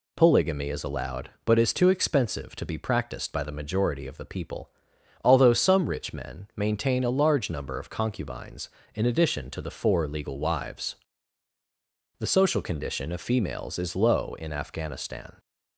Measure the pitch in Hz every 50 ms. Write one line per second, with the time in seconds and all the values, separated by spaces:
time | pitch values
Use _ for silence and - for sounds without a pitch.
0 | _ _ _ - 165 170 139 98 78 78 76 71 71 71 71 71 - 71 69 65
1 | 65 65 64 64 64 - _ _ _ - 113 113 117 - - - 180 180 185 185
2 | - - - 139 123 110 - - - - - - - 82 85 78 - - 123 120
3 | 120 - - 58 - - - 78 71 73 73 73 76 73 90 95 98 87 71 69
4 | 69 67 65 - 71 - - 95 82 _ - - - _ _ _ _ _ _ _
5 | _ _ _ _ - 120 131 123 135 123 120 - - - 190 196 160 98 78 67
6 | - - - 71 65 65 65 82 101 _ _ - 104 107 107 104 - 135 127 127
7 | 127 120 127 135 147 156 151 135 - - 82 71 69 67 65 67 - - - -
8 | 110 110 - - 73 - 62 110 101 107 - - - - _ - - _ _ 113
9 | 110 123 117 151 170 - - - - - - - 73 82 - - - 113 98 85
10 | 80 71 71 76 73 69 67 69 76 80 82 69 - 58 52 - - - - _
11 | _ _ _ _ _ _ _ _ _ _ _ _ _ _ _ _ _ _ _ _
12 | _ _ _ _ 113 - - 190 190 185 - 98 - - 85 73 69 64 - -
13 | 71 78 87 90 - - 123 127 101 71 57 50 50 60 - - 92 85 - 95
14 | 107 117 104 71 57 - - - - 78 76 73 76 - - 82 80 76 69 65
15 | - - - 57 50 - - - _ _ _ _ _ _ _